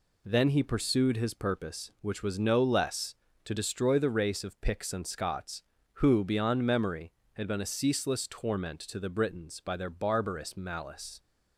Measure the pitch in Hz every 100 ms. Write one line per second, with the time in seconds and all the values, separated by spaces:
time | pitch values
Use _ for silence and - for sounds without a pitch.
0 | _ _ 101 117 139 143 127 110 - 131
1 | 131 113 117 - 101 95 80 - - _
2 | 104 95 104 92 107 117 127 113 76 -
3 | - - _ _ - 104 104 - 127 139
4 | 143 110 104 98 101 _ 113 104 - 92
5 | 85 - 90 71 - - _ _ _ -
6 | 147 113 95 107 110 127 120 120 101 82
7 | 82 _ _ - 104 104 95 - 139 139
8 | 139 127 - - 113 101 87 78 - 101
9 | 95 90 110 87 80 - - 90 90 85
10 | 104 113 104 87 - - 92 85 71 -
11 | - - _ _ _